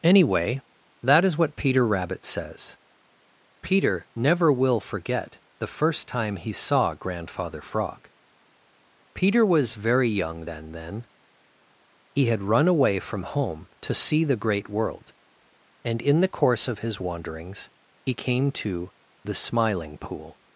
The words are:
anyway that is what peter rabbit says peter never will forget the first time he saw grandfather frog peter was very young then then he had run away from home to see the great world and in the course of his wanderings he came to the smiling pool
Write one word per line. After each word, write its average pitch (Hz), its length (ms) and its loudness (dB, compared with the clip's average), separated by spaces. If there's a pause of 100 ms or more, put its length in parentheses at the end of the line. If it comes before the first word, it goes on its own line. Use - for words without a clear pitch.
anyway 131 560 4 (440)
that 143 200 4
is 170 140 0
what 160 180 0
peter 131 300 2
rabbit 92 400 -2
says - 500 -6 (840)
peter 131 540 0
never 151 380 4
will 127 260 2
forget 104 600 -6 (200)
the 110 80 -4
first - 400 -2
time 107 300 -4
he 98 160 -6
saw 104 420 2
grandfather 85 680 -6
frog - 480 -6 (1040)
peter 202 320 2
was 156 300 2
very 117 340 2
young 82 360 -2
then 80 300 -10
then 85 340 -10 (1080)
he 139 120 2
had 110 160 0
run 117 260 4
away 123 300 4
from 95 240 -6
home 87 460 -4 (120)
to - 140 -4
see 156 280 2
the 139 140 0
great 104 320 -2
world 104 460 -4 (680)
and 117 200 -2
in 143 180 4
the 185 80 2
course 127 400 2
of 113 120 -4
his 117 200 -4
wanderings 85 680 -8 (340)
he 127 80 0
came 127 380 0
to 90 400 -6 (340)
the 104 100 -4
smiling 95 640 0
pool 80 420 -12 (160)